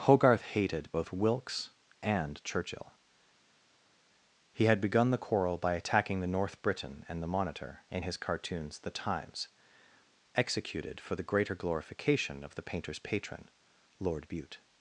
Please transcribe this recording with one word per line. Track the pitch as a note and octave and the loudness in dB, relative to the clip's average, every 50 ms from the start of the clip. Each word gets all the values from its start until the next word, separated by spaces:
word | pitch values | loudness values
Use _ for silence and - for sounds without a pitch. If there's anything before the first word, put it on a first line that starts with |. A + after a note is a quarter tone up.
| - | 10
Hogarth | - C#3 C3+ - C3 A#2+ G#2 | 8 8 10 10 8 8 6
hated | - - - G#2+ G2 F#2 - D#2 D2 - | 2 -2 0 2 2 2 0 -4 -6 -2
both | - E2 E2 - | -2 -2 -2 -2
Wilkes | - F#2 G#2 A2 A#2 C3 - - - - - - _ _ _ _ _ _ | -2 2 2 2 2 2 -4 -8 -10 -10 -10 -12 _ _ _ _ _ _
and | - G#2+ G#2+ F#2 D#2 D2 D2 - _ | -2 0 0 0 0 -2 -6 -8 _
Churchill. | - - F#2 F2 - - - - - - _ _ _ _ _ _ _ _ _ _ _ _ _ _ _ _ _ _ _ _ _ _ _ _ _ _ _ _ _ _ _ | -2 -2 -2 -2 -2 -10 -12 -14 -18 -20 _ _ _ _ _ _ _ _ _ _ _ _ _ _ _ _ _ _ _ _ _ _ _ _ _ _ _ _ _ _ _
He | _ - A2 | _ 4 6
had | A2 A2 G2+ | 6 6 4
begun | G#2+ G2+ G#2 A2+ A#2+ B2+ | 4 4 4 4 4 4
the | B2+ | 2
quarrel | A#2 - - A2+ G2+ F#2 F2+ F2 | 0 0 0 2 2 4 2 0
by | E2+ - F2+ F2 | 0 0 0 0
attacking | E2+ - - - G#2+ G2+ - G2 F#2+ | 0 -2 2 2 2 2 2 -2 -2
the | F#2 | 0
North | F2+ F#2 F#2+ G2 G2 - _ | 0 0 0 -2 -2 -4 _
Briton | - A2 F#2+ - - C2+ C#2 D2+ - | -2 -2 -2 -2 -6 -12 -14 -14 -12
and | - F2 E2 | -10 -6 -6
the | E2 E2+ | -4 -2
Monitor | F2+ F#2+ F#2+ D#2+ - - C2+ C2 D#2 - - _ | -2 -2 -2 -2 -4 -8 -12 -12 -14 -16 -14 _
in | - F2+ | -6 -6
his | E2 F#2 F2 | -4 -4 -8
cartoons | - - - F2 E2 - - F#2 E2 D#2 D2+ - - | -6 -4 -4 -4 -4 -4 -6 -6 -6 -6 -8 -12 -10
"The | - F#2 | -10 -8
Times," | - - - G#2+ F#2 D#2 - - - - - - _ _ _ _ _ - - _ - _ _ _ _ _ _ _ _ | -8 -6 -4 -4 -4 -4 -6 -10 -12 -12 -12 -12 _ _ _ _ _ -20 -20 _ -20 _ _ _ _ _ _ _ _
executed | - B2 - - G#2+ - - - E2 - - - - | 0 0 0 -2 -4 -4 -4 -8 -6 -8 -8 -12 -12
for | - - F#2+ | -6 -6 -6
the | F2 | -4
greater | F2 - G#2+ G2+ G#2 - G2 | -2 2 2 2 2 2 -2
glorification | F2 - F2 E2 D#2 - - - - - - D3 C3+ - - C#2 C#2 | -4 -2 -2 -2 -2 -4 -8 -14 -2 0 2 2 2 0 -6 -8 -10
of | C#2+ C#2+ - | -12 -10 -10
the | - | -12
painter's | - - - E2+ - - D2+ - | -10 -6 -6 -6 -6 -6 -10 -10
patron, | - - A2 G2+ - - - - - - _ _ _ _ _ _ _ _ _ _ | -6 -4 -4 -4 -4 -6 -14 -14 -16 -20 _ _ _ _ _ _ _ _ _ _
Lord | F#2+ F2+ D#2+ D2+ D2+ - | -2 -2 -2 -2 -6 -8
Bute. | F2+ E2 C#2+ - - - _ _ _ _ | -8 -10 -8 -10 -18 -20 _ _ _ _